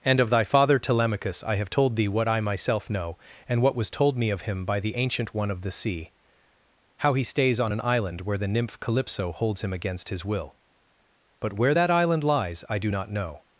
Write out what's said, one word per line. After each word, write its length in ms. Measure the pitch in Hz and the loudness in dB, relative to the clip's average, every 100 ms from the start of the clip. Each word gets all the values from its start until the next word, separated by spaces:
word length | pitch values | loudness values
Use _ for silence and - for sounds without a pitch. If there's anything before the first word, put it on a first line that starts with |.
'And 160 | 135 131 | 2 2
of 100 | 113 | 4
thy 140 | 117 | 2
father, 360 | 104 139 139 135 | 4 4 6 4
Telemachus, 640 | - 117 113 104 101 90 | 4 2 2 0 -4 -4
I 120 | - | -2
have 140 | 104 104 | -2 0
told 260 | - 135 | 2 2
thee 120 | 113 101 | 2 2
what 200 | 107 113 | 2 0
I 140 | 113 | 0
myself 480 | 107 101 - 110 - | 0 -2 0 -2 0
know 280 | 101 85 85 - - - | -4 -4 -10 -18 -20 -2
and 140 | 120 | 2
what 140 | 131 | 2
was 140 | 123 107 | 2 -4
told 280 | - 143 127 | 2 2 2
me 120 | 113 | 0
of 140 | 98 | 0
him 220 | - 95 | -2 -4
by 140 | 92 104 | -2 -2
the 160 | 104 | -2
Ancient 400 | 107 127 - 113 | -2 -2 -2 -4
One 160 | 107 104 | -2 -4
of 100 | 95 | -4
the 100 | 95 | -4
Sea 400 | - 117 85 82 _ _ _ _ _ _ _ _ _ | -2 -2 -4 -8 _ _ _ _ _ _ _ _ _
how 160 | 147 | 0
he 100 | 135 | 2
stays 360 | 123 - 131 113 | 0 2 2 2
on 140 | 110 | 0
an 80 | 107 | 0
Island 440 | 117 123 95 85 | 0 0 -2 -6
where 140 | 92 101 | -4 -2
the 120 | 101 | 0
nymph 280 | 110 120 - | 0 -2 -6
Calypso 500 | - 117 131 - 90 | -2 -2 -2 -4 -4
holds 320 | 85 110 104 | -2 -2 -2
him 100 | 101 | -4
against 360 | 92 95 92 - | -4 -4 -4 -6
his 160 | 95 | -6
will: 320 | 92 101 76 _ _ _ _ _ _ _ _ _ | -4 -4 -6 _ _ _ _ _ _ _ _ _
but 140 | 113 | -6
where 200 | 101 127 | 0 2
that 200 | 156 175 | 4 4
Island 320 | 170 170 165 | 2 2 2
lies 400 | 147 147 90 85 - | 2 0 0 -6 -4
I 100 | 104 | -2
do 120 | 107 | 0
not 220 | 98 95 | -2 -4
know. 320 | 101 87 73 _ | -4 -6 -10 _